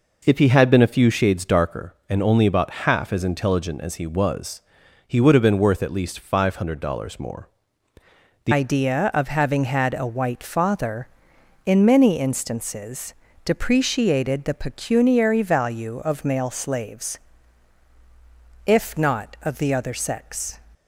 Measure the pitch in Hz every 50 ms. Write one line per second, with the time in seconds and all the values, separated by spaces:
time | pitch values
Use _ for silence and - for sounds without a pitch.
0 | _ _ _ _ _ 151 135 - 151 131 120 139 131 127 131 123 120 113 - 135
1 | 123 117 - - 123 104 95 87 92 - 101 87 117 - - - - 87 _ _
2 | _ _ 101 98 98 107 113 113 110 101 90 92 82 - - - - 147 131 82
3 | - - 107 90 90 92 87 - - 101 92 90 85 87 76 65 - 85 - -
4 | 85 80 80 92 101 90 62 50 - - - - _ _ _ _ _ _ _ _
5 | _ _ - 120 120 147 147 131 110 110 104 95 104 104 92 - 98 69 78 98
6 | 90 87 - - _ - - 98 95 95 - - 98 80 80 73 76 71 67 57
7 | 53 58 - - 67 60 - - - _ _ _ _ _ _ _ _ _ _ -
8 | _ _ _ _ _ _ _ _ _ - 151 143 139 120 143 139 135 131 131 143
9 | 190 - - 151 139 - 143 156 147 131 143 139 139 120 139 135 131 127 127 -
10 | 135 120 113 127 127 123 120 - - - - 175 170 196 208 - 131 117 107 113
11 | 127 _ _ _ _ _ _ _ _ _ _ _ _ - 190 196 202 226 254 269
12 | 269 220 165 - 135 131 127 - - - 117 113 - - - 107 101 110 127 -
13 | - - - _ _ _ _ - _ - 170 _ - - 240 254 254 - - 262
14 | 233 196 147 131 127 127 135 139 143 - - _ - - - - - - 226 233
15 | 240 254 254 240 220 220 220 226 214 180 170 139 120 120 117 113 113 113 117 131
16 | - 156 151 143 - 143 135 131 127 127 - - - 143 135 123 110 107 110 -
17 | - - - - _ _ - _ _ _ _ _ _ _ _ _ _ _ _ -
18 | - - - - - - - - - - - - - - 214 233 - - - 156
19 | 156 143 127 107 101 - - - - 156 135 - 151 139 135 127 120 131 120 -
20 | - - 117 - - _ - - - - - - _ _ - _ _